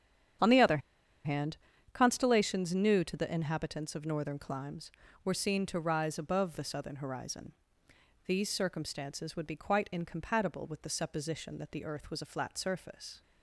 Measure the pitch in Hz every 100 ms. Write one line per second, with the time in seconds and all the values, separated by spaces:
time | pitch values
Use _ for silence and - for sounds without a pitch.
0 | _ _ _ _ 202 262 226 151 - _
1 | _ _ 151 143 147 - _ _ - -
2 | 247 - 254 226 202 190 175 185 214 202
3 | 170 - 165 165 151 160 156 151 151 160
4 | 156 151 147 143 - 135 143 160 - _
5 | - - 190 180 208 196 190 175 160 160
6 | 156 156 151 185 190 151 143 143 143 143
7 | 139 127 131 - - _ _ _ _ -
8 | _ _ - 185 202 - 185 - 151 -
9 | 139 - 160 - 156 156 - 202 202 175
10 | 170 165 - 226 196 147 160 151 156 -
11 | 160 156 147 156 - 151 151 156 - 147
12 | - 156 147 - 127 - 185 180 - -
13 | - - _ _